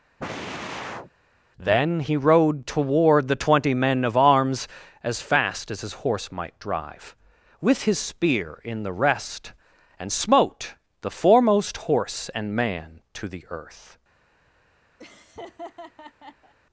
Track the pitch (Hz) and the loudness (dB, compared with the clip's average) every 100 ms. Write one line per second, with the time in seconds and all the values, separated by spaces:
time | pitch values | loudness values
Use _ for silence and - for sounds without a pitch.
0 | _ _ - - - - - - - - | _ _ -12 -10 -10 -12 -10 -10 -10 -14
1 | - _ _ _ _ - 98 110 156 170 | -16 _ _ _ _ -6 2 2 4 -2
2 | 143 151 139 165 156 147 - 156 139 147 | 0 0 4 6 4 0 -4 -2 0 4
3 | 165 147 131 139 - 151 139 127 131 131 | 6 4 2 -2 4 4 4 0 2 2
4 | 123 117 139 135 135 131 - - - _ | 2 4 6 4 2 -4 -8 -16 -20 _
5 | - 113 - 143 107 - - 104 107 - | -6 -6 0 0 0 -4 -10 -8 -8 -4
6 | 143 104 - 92 85 _ 107 85 76 - | -2 -2 -4 -8 -8 _ -4 -4 -4 -14
7 | - _ _ _ _ _ 190 262 214 190 | -20 _ _ _ _ _ 0 2 0 -2
8 | - - 175 117 80 - 117 113 101 90 | -4 -2 0 0 -4 -12 -10 -6 -6 0
9 | 139 123 - - - - _ _ _ _ | 0 0 -6 -16 -18 -20 _ _ _ _
10 | 92 - - 269 143 - - - _ _ | -8 -6 4 4 4 -4 -16 -16 _ _
11 | - - 175 233 233 208 - - - 135 | -10 0 6 6 6 2 0 -10 0 0
12 | 101 - - 113 107 107 120 85 80 82 | 0 -8 -10 -8 -4 -2 -2 -4 -12 -20
13 | _ - 101 87 - 82 76 - - - | _ -12 -12 -12 -12 -14 -14 -20 -20 -20
14 | _ _ _ _ _ _ _ _ _ _ | _ _ _ _ _ _ _ _ _ _
15 | - - _ - 359 - 339 - 320 - | -20 -20 _ -18 -18 -16 -16 -16 -20 -20
16 | 302 _ 294 _ _ _ _ | -20 _ -20 _ _ _ _